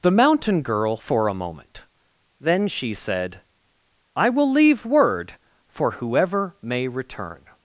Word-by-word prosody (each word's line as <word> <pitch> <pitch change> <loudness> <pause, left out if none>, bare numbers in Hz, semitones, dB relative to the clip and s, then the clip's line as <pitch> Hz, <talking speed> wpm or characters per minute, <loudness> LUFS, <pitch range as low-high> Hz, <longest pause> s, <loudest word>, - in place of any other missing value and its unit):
The 180 - +4
mountain 230 - +4
girl 110 -2 -1
for 110 -2 0
a 100 - -1
moment, 85 -6 -11 0.5
then 175 +7 +1
she 120 - -4
said: 90 -2 -5 0.7
"I 235 - +3
will 285 +2 +2
leave 295 -4 +5
word 230 - +2 0.3
for - - -2
whoever 185 +10 -1
may 125 +2 -3
return." 125 -9 -10
130 Hz, 135 wpm, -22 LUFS, -, 0.7 s, leave